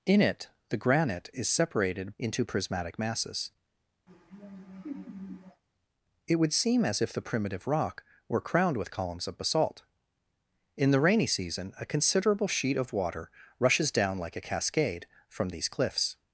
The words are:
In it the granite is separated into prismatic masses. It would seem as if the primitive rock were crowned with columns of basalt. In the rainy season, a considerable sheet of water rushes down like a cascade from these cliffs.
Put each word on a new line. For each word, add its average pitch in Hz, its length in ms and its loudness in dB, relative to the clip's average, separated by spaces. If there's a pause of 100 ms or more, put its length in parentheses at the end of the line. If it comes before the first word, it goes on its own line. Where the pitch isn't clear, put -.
In 202 140 6
it 113 300 2 (200)
the 120 80 -2
granite 127 540 2
is 120 180 -6
separated 98 680 0
into 117 260 -2
prismatic 90 560 -4
masses. 110 520 -6 (2750)
It 165 80 2
would 160 180 2
seem 233 320 2
as 110 160 0
if 110 100 0
the 104 100 -2
primitive 101 440 -2
rock 131 380 -2 (240)
were 113 140 2
crowned 170 360 2
with 92 140 -4
columns 87 340 -4
of 92 100 -8
basalt. - 460 0 (960)
In 139 160 6
the 135 80 6
rainy 180 260 4
season, 92 540 -4
a - 60 -6
considerable 196 600 2
sheet 131 280 0
of 131 180 -2
water 85 360 -2 (280)
rushes 131 320 4
down 95 300 0
like 85 160 -6
a 98 60 -8
cascade 95 680 -2 (200)
from 92 220 -4
these 82 180 -6
cliffs. - 500 -2 (160)